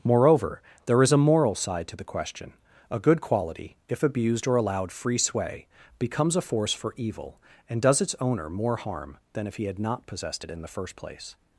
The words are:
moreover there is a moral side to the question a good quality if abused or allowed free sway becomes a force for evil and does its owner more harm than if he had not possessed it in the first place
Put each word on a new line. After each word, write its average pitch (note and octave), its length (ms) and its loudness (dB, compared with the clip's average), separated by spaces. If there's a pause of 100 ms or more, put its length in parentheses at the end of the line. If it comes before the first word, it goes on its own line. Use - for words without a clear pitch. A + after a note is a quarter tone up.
moreover A#2+ 580 4 (240)
there B2 180 6
is C3 80 6
a D3 60 6
moral C#3+ 380 4
side F2 340 -4
to - 60 -12
the - 80 -12
question - 500 -8 (360)
a A2+ 100 -4
good D#3 200 4
quality - 560 -2 (120)
if - 140 -2
abused A#2 460 0
or B2+ 80 2
allowed G2 360 0
free A#2+ 260 -2
sway - 500 -4 (300)
becomes D3+ 380 0
a F3 60 0
force G#2+ 300 -2
for - 240 -6
evil F#2+ 440 -8 (280)
and A#2 140 -2
does C3+ 180 6
its - 200 -2
owner A#2 280 -2
more A2 300 -2
harm D2+ 400 -8 (160)
than G#2+ 120 -6
if G#2 100 -8
he A2+ 80 -6
had F#2+ 140 -6
not A2 280 -4
possessed - 400 -10
it D#2+ 80 -12
in E2 100 -10
the D#2+ 60 -12
first - 280 -10
place - 400 -16 (240)